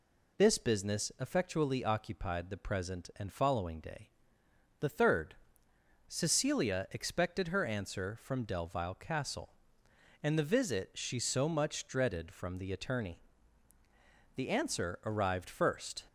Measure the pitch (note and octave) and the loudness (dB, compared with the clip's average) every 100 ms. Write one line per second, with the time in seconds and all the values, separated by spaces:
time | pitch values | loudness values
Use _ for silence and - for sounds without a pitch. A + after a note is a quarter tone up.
0 | _ _ _ - G#3 - B2 G#2+ G#2 G#2 | _ _ _ 6 6 6 2 2 2 0
1 | - - B2+ F3+ F3+ E3 C#3+ C3 G#2+ A2 | -2 -6 -2 0 0 0 2 2 2 0
2 | - G#2+ F#2+ F2 F2+ G2 - G2 F2+ F2+ | 0 -6 -2 -2 -4 -8 -2 -2 -2 -6
3 | - - G2 - C3+ B2+ F2 D#2+ - - | -8 -8 -8 0 2 2 -2 -6 -10 -12
4 | G#2+ _ _ _ _ _ _ _ D3 - | -18 _ _ _ _ _ _ _ -6 4
5 | A#3 G2 D#2 - - _ _ _ _ _ | 4 4 0 -14 -20 _ _ _ _ _
6 | _ - E3 - C4+ C#4+ A#2+ F#2 - B2 | _ -4 2 2 2 2 2 0 -2 -6
7 | - - F3 - E3+ G3 D#3 G#2 F#2+ - | -4 0 0 0 -2 0 0 -2 -4 -4
8 | F#2+ A2+ - C3 G#2+ F2+ E2+ F2 E2+ F#2+ | -4 -6 -6 -4 -2 -2 -2 -4 -4 -6
9 | - D#3 C3+ - - - _ _ _ _ | -4 -4 -2 -8 -10 -18 _ _ _ _
10 | - - D3+ D#3 D3 A#3+ A3+ G2+ - - | -20 -4 0 2 4 2 2 -2 -2 -8
11 | - B2 - B2+ D3+ D#3 D#3 - - C3 | -6 -2 0 2 2 2 0 -4 -4 0
12 | B2+ E2+ E2+ - F2+ F#2 F#2+ F#2 - B2+ | 2 0 -8 -8 -6 -6 -4 -4 -2 -2
13 | F#2+ E2+ - _ _ _ _ - _ _ | -2 -8 -18 _ _ _ _ -20 _ _
14 | - - _ - C3 G#3+ D#4+ - F2+ F#2+ | -20 -20 _ -6 0 0 0 -2 -2 -2
15 | A2 G#2+ F#2+ F#2 - - D#3+ - - - | -4 0 2 0 -4 2 2 2 -10 -12
16 | - | -14